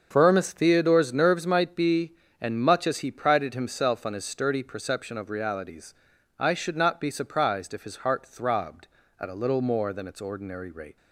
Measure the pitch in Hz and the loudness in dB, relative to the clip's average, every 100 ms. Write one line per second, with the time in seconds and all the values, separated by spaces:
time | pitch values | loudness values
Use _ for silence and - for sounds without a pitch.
0 | _ 139 165 185 175 - 160 170 160 165 | _ 6 6 6 0 0 4 4 6 4
1 | 135 127 170 175 170 180 175 175 170 170 | 4 2 2 2 0 0 0 0 0 0
2 | 165 _ _ _ 120 113 135 170 170 - | -2 _ _ _ -6 0 4 4 2 -4
3 | 139 - 147 147 139 120 120 - 131 117 | -6 -2 4 4 2 -6 -8 -2 0 0
4 | 110 104 - - 135 135 127 107 - 127 | -4 -6 -10 -4 -2 -2 -6 -10 -6 -6
5 | - 113 101 104 107 98 90 80 - _ | -6 -10 -8 -4 -4 -4 -8 -14 -20 _
6 | _ _ _ - 139 175 - 156 165 - | _ _ _ -4 -2 -2 -4 0 0 0
7 | 147 - 135 156 139 98 95 104 107 - | -8 -6 -4 0 0 0 -6 -12 -12 -4
8 | 131 131 - - 123 110 82 78 - _ | -2 -2 -4 -6 -2 0 -2 -14 -20 _
9 | _ _ 95 92 123 131 127 117 101 95 | _ _ -10 -4 -2 0 0 0 -2 -6
10 | 92 - 98 101 98 92 92 80 76 _ | -10 -10 -10 -8 -8 -10 -10 -12 -16 _
11 | _ | _